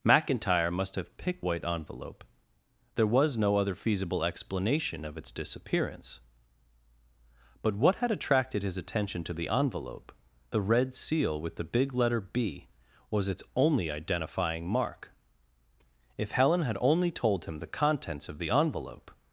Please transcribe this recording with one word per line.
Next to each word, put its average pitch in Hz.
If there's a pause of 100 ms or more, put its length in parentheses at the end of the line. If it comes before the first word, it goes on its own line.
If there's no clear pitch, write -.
McIntyre 101
must 95
have -
picked -
white 85
envelope, 78 (680)
there 110
was 127
no 101
other 98
feasible 92
explanation 92
of 76
its -
disappearance. - (1400)
But 104
what 151
had 240
attracted 131
his 95
attention 95
to 87
the 82
envelope 92 (380)
the 110
red 120
seal 101
with 82
the -
big 131
letter 120
"B" 101 (420)
was 101
its 92 (120)
only 131
identifying 82
mark. - (1040)
If 104
Helen 156
had 117
only 170
told 104
him 78
the 80
contents 147
of 76
the 82
envelope! 92 (220)